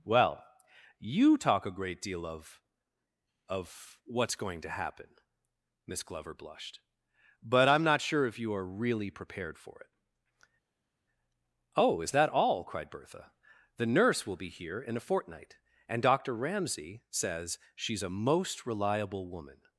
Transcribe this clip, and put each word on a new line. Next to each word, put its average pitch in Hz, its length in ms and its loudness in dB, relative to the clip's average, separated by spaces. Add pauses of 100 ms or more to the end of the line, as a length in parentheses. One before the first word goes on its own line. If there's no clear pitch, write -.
"Well, 101 400 4 (540)
you 233 400 6
talk 104 280 4
a 92 120 -6
great 92 240 -6
deal 90 240 -4
of 80 360 -12 (880)
of - 580 -8
what's 120 300 -2
going 90 260 -6
to 82 80 -10
happen" 85 400 -8 (760)
Miss 92 160 -8
Glover 78 320 -12
blushed - 460 -16 (640)
"but 127 260 6
I'm 151 140 6
not 151 180 4
sure 147 240 2
if 113 140 -4
you 113 120 -2
are 98 140 -2
really 104 460 -2
prepared 87 480 -10
for - 220 -18
it." - 100 -20 (1800)
"Oh, 170 260 4
is 80 80 -4
that 147 200 2
all?" 160 340 0
cried 78 260 -8
Bertha. - 420 -18 (440)
"The 117 100 -2
nurse 135 400 4
will 95 100 -4
be 87 140 -10
here 90 320 -10
in 117 140 -6
a 120 100 -8
fortnight, 85 540 -6 (280)
and 113 140 -4
Doctor 131 340 2
Ramsay 123 760 -6
says 85 480 -4 (160)
she's 101 260 -4
a 92 80 -4
most 131 560 0
reliable 101 600 -2
woman." 76 340 -14 (160)